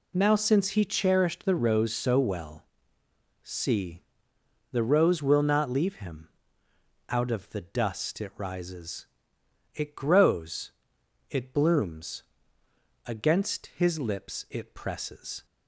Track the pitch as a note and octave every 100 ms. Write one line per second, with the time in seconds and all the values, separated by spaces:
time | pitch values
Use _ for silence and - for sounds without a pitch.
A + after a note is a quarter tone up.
0 | _ F3+ G3+ G#3+ - G#3 F#3+ G#3+ G3+ -
1 | F#3 F#3+ F3+ - - F3 A#2 A2 A2 -
2 | B2+ B2+ A#2+ F2+ D#2 D#2 _ _ _ _
3 | _ _ _ _ - - - A2 F#2 E2
4 | _ _ _ _ _ _ _ B2 A2+ D3+
5 | E3 F3 C#3+ D3 D3 D3 C#3 B2+ F#3 -
6 | F#2+ D#2 D#2+ _ _ _ _ _ _ _
7 | - A#2+ B2 A2 - G#2+ F2 A#2+ G#2 -
8 | - - G2+ - G2 F#2 F2+ F2+ E2 -
9 | - _ _ _ _ _ _ - D3 -
10 | C#3 F#3 E3 F2+ D#2+ - - _ _ _
11 | _ _ _ C3+ B2+ D3 D#3 E3 F#2+ D#2+
12 | - - _ _ _ _ _ _ _ _
13 | - A2+ D3+ F3 G3 - - - F3 D#3+
14 | A#2 G2 - - - A#2+ G2+ - G2 E2+
15 | - - - - _ _